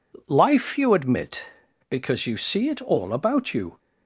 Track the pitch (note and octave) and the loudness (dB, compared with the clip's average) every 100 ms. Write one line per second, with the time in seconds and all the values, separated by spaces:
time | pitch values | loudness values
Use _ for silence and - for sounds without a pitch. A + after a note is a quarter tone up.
0 | _ - - C#3+ G#3+ C#4+ - - C4+ F#3+ | _ -20 0 4 6 4 0 -2 2 2
1 | C3 G#2+ D#2 - - - _ _ _ B2+ | 2 0 -2 -12 -14 -20 _ _ _ -6
2 | - A#2+ - G#2+ - G3+ C4+ C#4 B3 C#3+ | -2 -4 -2 -4 -2 -2 -2 -4 -2 -2
3 | F2+ A#2+ A3 C#4 - A#2 F2 - _ _ | 0 -2 0 0 -2 -4 -6 -12 _ _